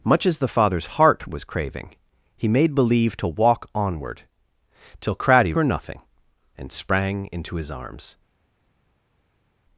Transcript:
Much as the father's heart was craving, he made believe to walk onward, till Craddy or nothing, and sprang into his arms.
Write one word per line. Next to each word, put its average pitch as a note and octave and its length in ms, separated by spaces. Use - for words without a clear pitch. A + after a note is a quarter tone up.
Much B2 220
as F3 140
the C3 80
father's F#2+ 500
heart D#3 300
was D2+ 160
craving, C#2 460
he - 120
made C#3+ 260
believe A#2 440
to G2 100
walk A2 480
onward, E2+ 480
till - 160
Craddy A#2 400
or D#3+ 80
nothing, - 380
and C2+ 140
sprang G2 640
into E2+ 240
his D2+ 140
arms. - 440